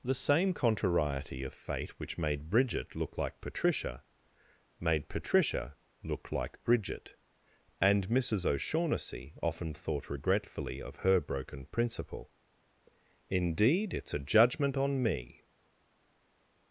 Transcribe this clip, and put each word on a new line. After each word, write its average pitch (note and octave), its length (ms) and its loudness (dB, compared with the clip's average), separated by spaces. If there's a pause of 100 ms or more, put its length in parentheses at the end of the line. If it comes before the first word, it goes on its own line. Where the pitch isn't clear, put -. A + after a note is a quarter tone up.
The B2+ 120 0
same F3+ 400 2
contrariety D#2 880 2
of C2 100 -6
fate - 460 -6
which - 180 -6
made D2+ 320 0
Bridget G#2+ 460 0
look D#2+ 240 -2
like C#2 240 -4
Patricia, - 640 -2 (760)
made D#2+ 300 0
Patricia D2 680 0 (260)
look - 300 -4
like B1+ 320 -4
Bridget, A2 520 0 (680)
and G2 280 4
Missus A2+ 360 2
O'Shaughnessy D#2 960 -2
often D#2+ 320 -2
thought - 360 -4
regretfully C#2+ 720 -2
of A#1+ 160 -10
her F#2+ 220 4
broken C#2 460 -4
principle. - 680 -4 (960)
"Indeed G#2 680 2
it's - 200 -4
a C#2+ 120 -4
judgment B2 520 4
on C#3 240 0
me!" D2+ 420 -2 (1300)